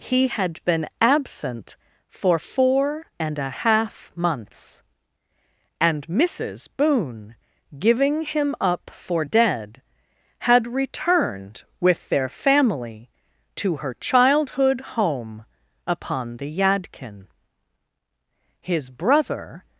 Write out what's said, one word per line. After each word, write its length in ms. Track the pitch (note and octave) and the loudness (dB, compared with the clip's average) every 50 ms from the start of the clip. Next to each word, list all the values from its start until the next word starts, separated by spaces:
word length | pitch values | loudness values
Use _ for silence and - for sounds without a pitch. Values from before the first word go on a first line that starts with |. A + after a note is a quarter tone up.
He 280 | - - B3+ B3+ C4 B3 | -4 0 0 2 2 0
had 360 | - - G3 F3 D#3+ - _ | 0 -2 -2 -2 -4 -4 _
been 220 | - E3 D#3+ D#3+ - _ _ | -2 0 0 -2 -6 _ _
absent 760 | - A#3+ C#4 D4+ C4 - - - - C3 A#2+ A#2 - - - _ _ _ _ _ _ _ | 2 4 4 2 0 -4 -8 -6 -6 -6 -6 -6 -10 -14 -18 _ _ _ _ _ _ _
for 300 | - - - F#3 E3+ | -12 -2 2 2 2
four 720 | D#3+ - - - - C4 B3+ C4 C4+ C#4 C#4+ D4+ D#4 D#4+ _ _ _ | 2 0 -4 0 2 2 4 4 2 0 -2 -4 -6 -12 _ _ _
and 180 | D#3+ D#3 D3+ | -4 -4 -2
a 140 | D3 C#3 C3+ | -4 -4 -6
half 600 | B2+ - - A3+ A3 A3 A3 G#3+ - - - - _ | -6 -2 2 2 2 2 0 -2 -8 -18 -20 -14 _
months, 720 | E3+ E3+ F3 D3+ B2 G#2+ - - - - - - - _ _ _ _ _ _ _ _ _ _ _ _ _ _ _ _ _ _ _ _ | 0 0 0 0 -2 -6 -14 -14 -14 -14 -14 -14 -18 _ _ _ _ _ _ _ _ _ _ _ _ _ _ _ _ _ _ _ _
and 280 | E3 E3+ D#3 D3 C#3+ D3+ | 2 2 2 0 -4 -2
Missus 600 | E3 A3 E4+ F4+ - - C#3 G#2+ F#2+ A#2 - - | 2 2 2 2 0 -4 -4 -6 -6 -8 -12 -12
Boone, 680 | _ - C#4+ D#4 D4 B3 E3 C3 A#2 A2 G#2 G#2+ A2+ _ _ _ _ _ _ _ D3+ | _ 0 2 2 4 2 0 -4 -6 -10 -14 -16 -18 _ _ _ _ _ _ _ -12
giving 460 | C#3 E3 A3 A#3 A#3 C#4 C#4+ D4 D#4 | 0 2 2 4 4 2 2 2 -2
him 320 | D#4+ - - D4+ D4 C#4+ C#4 _ | -4 -2 -2 0 0 0 -2 _
up 320 | - F#3 F3+ - _ - - | 0 0 0 -2 _ -20 -20
for 300 | - - - F3+ E3 | -20 -6 -2 -2 -2
dead, 580 | D3+ C#3+ - A3+ - F#3+ C#3 A#2 G#2+ G#2 A2 - _ _ _ _ _ _ _ _ _ _ _ _ | -2 2 2 2 4 4 0 -2 -6 -10 -14 -20 _ _ _ _ _ _ _ _ _ _ _ _
had 260 | - - A#3+ B3 A3+ | 2 4 4 4 4
returned 1000 | A#3+ A#3+ C4 C4+ - - - - E4+ F4+ F4 G#3+ C3 G2+ G2 G2 G2 G#2+ - - _ _ _ | 0 -4 -4 -4 -4 -6 -6 0 0 2 2 2 -2 -4 -8 -12 -14 -16 -18 -20 _ _ _
with 300 | F3 F3+ E3+ - - - | 2 2 2 2 -2 -2
their 180 | E3+ C#3 C3 C3 | 0 0 0 -2
family 800 | - - - C#4 C#4 D4 C#4 A#3 E3 C3 A#2+ A#2 A2 G#2+ A#2 _ _ _ _ _ _ _ _ _ _ | -6 -2 0 2 4 4 4 2 0 -2 -6 -8 -10 -14 -18 _ _ _ _ _ _ _ _ _ _
to 200 | - - G3 D#3+ | -2 -2 -2 -2
her 180 | C3+ - C3+ A#2+ | -2 -4 -6 -6
childhood 880 | _ - - - B3 B3 C4 C#4+ D4+ D4+ - - - C4+ C4 C4 B3 C4 - - A#3 | _ -4 2 4 4 6 6 4 2 0 -2 0 2 2 2 2 0 -6 -6 -2 0
home 460 | G#3 E3+ D3 B2+ A2+ A2 A2 A2 A2 _ _ _ _ _ _ _ _ | 0 0 0 -2 -6 -8 -10 -12 -16 _ _ _ _ _ _ _ _
upon 500 | - F3 _ - - D#3 C3 A#2+ A#2+ A#2+ | -4 -4 _ -4 -4 -4 -4 -4 -6 -8
the 140 | A#2+ C#3 D3 | -8 -8 -8
Yadkin. 800 | D#3 F3 G3 F#3+ G3 F#3+ F3 - - - C3+ A2 G2+ G2+ F#2+ _ _ _ _ _ _ _ _ _ _ _ _ _ _ _ _ _ _ _ _ _ _ _ _ _ _ _ | -4 0 0 2 0 0 -4 -10 -14 -14 -12 -12 -12 -14 -18 _ _ _ _ _ _ _ _ _ _ _ _ _ _ _ _ _ _ _ _ _ _ _ _ _ _ _
His 300 | _ - F3+ D#3+ C3 B2+ | _ -2 -2 -2 -2 -6
brother 760 | B2+ - D#3+ G#3+ C#4+ D#4 D4+ - C#3+ G#2 E2 F2 A2+ F3+ _ _ _ | -10 -4 2 4 4 4 2 0 -4 -6 -6 -12 -14 -18 _ _ _